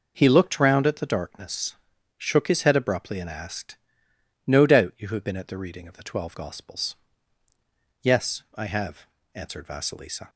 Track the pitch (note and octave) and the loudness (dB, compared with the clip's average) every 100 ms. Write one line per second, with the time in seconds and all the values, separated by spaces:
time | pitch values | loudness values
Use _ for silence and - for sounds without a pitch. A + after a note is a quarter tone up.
0 | _ - C#3 C#3+ F3+ - C#3 C#3 C#3+ D3 | _ 2 6 6 4 2 4 4 0 -2
1 | - G2+ F2 - F#2 - - _ _ _ | -4 -4 -4 -12 -14 -10 -10 _ _ _
2 | _ _ - D3+ - F3 D3 C#3 B2 F2+ | _ _ 0 0 2 2 2 2 0 -6
3 | - F#2+ F2 D#2 E2+ - - - _ _ | -6 -10 -10 -12 -12 -14 -16 -20 _ _
4 | _ _ _ _ - C3+ D3 C#3 F2+ _ | _ _ _ _ 2 4 8 6 6 _
5 | G2+ G#2+ G2+ F#2+ F#2 F#2+ F#2 F2+ E2+ - | -8 -6 -6 -8 -10 -10 -10 -12 -18 -18
6 | - G#2 E2+ - D2 - - E2+ - - | -8 -8 -8 -10 -12 -14 -18 -10 -10 -12
7 | _ _ _ _ _ _ _ _ _ _ | _ _ _ _ _ _ _ _ _ _
8 | B2+ B2 - - _ - G#2+ G#2 G2 - | 2 2 0 -12 _ -12 -6 -4 -4 -10
9 | _ _ _ G2+ D#2+ - D2 D2 - - | _ _ _ -16 -12 -14 -12 -12 -10 -12
10 | C#2 - - | -14 -14 -14